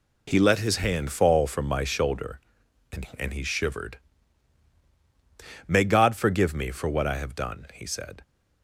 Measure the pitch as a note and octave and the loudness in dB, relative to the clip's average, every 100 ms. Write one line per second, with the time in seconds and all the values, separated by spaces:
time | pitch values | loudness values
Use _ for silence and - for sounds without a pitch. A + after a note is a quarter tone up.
0 | _ _ - G2 G2+ G#2 A2+ F#2 G2+ E2+ | _ _ 0 4 4 4 0 -2 0 -2
1 | C#2+ - F2 D#2+ D2 - C#2+ C#2 C#2 - | -4 2 4 4 2 -2 -2 -2 -2 0
2 | C#2+ C2 - - _ _ _ _ _ - | -2 -2 -8 -14 _ _ _ _ _ -14
3 | C#2 - C#2 C#2+ C2+ - D#2 A1+ G1+ - | -12 -10 -8 -6 -6 -4 -4 -6 -12 -16
4 | _ _ _ _ _ _ _ _ _ _ | _ _ _ _ _ _ _ _ _ _
5 | _ _ _ - - - - F#2 G2+ G#2+ | _ _ _ -20 -20 -18 0 2 4 6
6 | A#2 A2+ A2+ F#2 F2+ D#2 B1+ A#1+ D#2+ D2+ | 6 4 0 4 2 0 -6 -4 -2 -2
7 | C#2+ C#2 C2+ B1+ B1+ A1 - - - - | -2 -2 -6 -6 -8 -8 -16 -16 -12 -10
8 | G1+ - _ _ _ _ | -10 -16 _ _ _ _